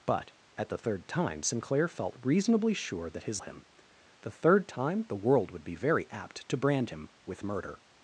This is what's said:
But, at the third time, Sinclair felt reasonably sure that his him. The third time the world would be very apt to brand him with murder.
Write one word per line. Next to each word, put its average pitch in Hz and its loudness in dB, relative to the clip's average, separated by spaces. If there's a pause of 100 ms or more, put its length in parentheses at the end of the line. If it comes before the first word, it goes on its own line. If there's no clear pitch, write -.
But, 92 0 (260)
at 110 -4
the 90 -4
third 98 -2
time, 90 -2
Sinclair 135 0
felt - -6
reasonably 202 4
sure 82 -4
that - -8
his 104 -6
him. 71 -14 (580)
The - -8
third 180 4
time 175 -2
the 104 -4
world 107 4
would 80 -12
be 85 -6
very 107 0
apt - -12
to 139 0
brand 135 2
him 78 -10 (160)
with 92 -8
murder. 90 -6 (220)